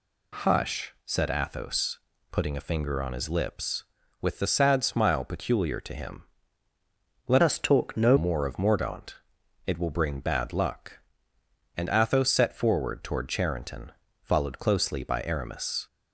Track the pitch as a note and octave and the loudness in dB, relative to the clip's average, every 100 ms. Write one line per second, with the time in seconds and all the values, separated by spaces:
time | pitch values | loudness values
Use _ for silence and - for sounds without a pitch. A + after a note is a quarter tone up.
0 | _ _ _ - G3 - - - - _ | _ _ _ -4 2 2 0 -6 -10 _
1 | - - D2 C#2+ C#2+ C2 - - - - | -6 -2 0 0 -2 -6 -4 -4 -4 -8
2 | _ _ _ - D#2 C#2+ - E2 C#2+ C#2 | _ _ _ -2 -2 -4 -4 -4 -2 -2
3 | C2+ B1+ D2 E2+ A#1 - - - - _ | -4 -6 -2 -2 -2 -6 -8 -8 -12 _
4 | _ _ F#2 - - - C#3 C3+ - A#2 | _ _ -4 -2 -2 2 4 4 0 2
5 | G#2+ D2 B1+ - - A#2 E2 A1+ - C2+ | 2 2 -2 -6 0 2 2 -2 -6 -8
6 | A#1 G1+ - _ _ _ _ _ _ _ | -8 -10 -18 _ _ _ _ _ _ _
7 | _ _ - B2+ E3 - - C#3 - - | _ _ 2 4 4 2 4 4 4 2
8 | A#2 C3+ F2 D#2 C#2+ - G2+ G#2+ - G2 | 6 6 4 0 -2 0 2 2 0 -6
9 | - - _ _ _ _ - E2 E2+ D#2 | -14 -20 _ _ _ _ -4 -2 -2 0
10 | D2+ C#2 D#2+ C#2 A#1+ E2+ E2+ - - - | 0 0 -2 -2 0 0 -2 -4 -18 -20
11 | _ _ _ _ _ _ _ - F2 G#2+ | _ _ _ _ _ _ _ -6 0 2
12 | A2+ C3+ C3 - B2 - A#2 F2 B1+ A1+ | 4 2 2 2 0 2 2 2 -2 -6
13 | - C#2+ C2 - F2 B1 - A1 A1+ _ | -4 -4 -2 -2 -2 -2 -6 -10 -12 _
14 | _ _ _ D#2+ C#2+ - - F#2+ - C#2+ | _ _ _ 0 0 -2 2 2 0 -4
15 | B1+ A#1+ D2+ D#2 A#1 G#1 - - - _ | -2 -2 -2 -4 -4 -8 -8 -8 -10 _
16 | _ | _